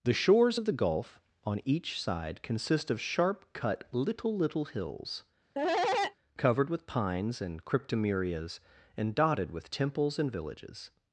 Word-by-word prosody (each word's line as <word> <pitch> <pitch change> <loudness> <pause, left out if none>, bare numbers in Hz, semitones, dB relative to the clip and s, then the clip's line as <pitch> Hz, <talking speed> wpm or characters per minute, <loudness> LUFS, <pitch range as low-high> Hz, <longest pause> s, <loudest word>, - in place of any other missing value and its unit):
The 120 - +4
shores 235 - +7
of 235 - 0
the 215 -1 0
gulf, 80 - 0 0.2
on 105 -1 -2
each 145 +5 0
side, 80 -2 -4
consist 150 +7 0
of 120 -2 0
sharp 180 - 0
cut - - -2
little 220 - -1
little 155 -3 +1
hills, 145 - -7 1.1
covered 140 +1 +4
with 170 0 -4
pines 105 0 -2
and 85 -3 -7
cryptomerias, 95 -10 -1 0.4
and 110 0 -1
dotted 155 +3 +3
with - - -10
temples 145 +1 0
and 145 -5 +1
villages. 80 -7 -9
130 Hz, 140 wpm, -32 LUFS, 105-160 Hz, 1.1 s, shores